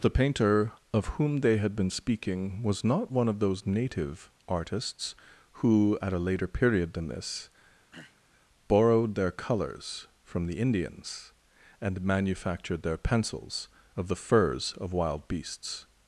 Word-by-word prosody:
The - - +5
painter 110 -5 +4 0.2
of 100 - 0
whom 145 -2 +2
they 115 -4 +5
had 105 -1 0
been 95 -3 0
speaking 95 -2 -3
was 100 -3 0
not 120 +3 +2
one 125 -2 +3
of 105 -2 0
those 100 -2 0
native 105 - -2 0.2
artists - - -3 0.5
who, 105 -2 +5
at 100 0 -2
a 90 -1 -1
later 95 0 0
period 95 -6 +2
than 85 -3 -5
this, - - -7 1.1
borrowed 115 +1 +6
their 95 -3 +1
colors - - -4 0.2
from 85 -1 -4
the 85 +2 -5
Indians, 110 -9 -2 0.5
and 95 -1 -3
manufactured 95 -3 -1
their 80 -1 -2
pencils 115 -2 -2 0.3
of - - -5
the - - -1
furs - - +3
of 95 -2 -7
wild 80 -4 -1
beasts. - - -6
100 Hz, 140 wpm, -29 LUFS, 95-110 Hz, 1.1 s, borrowed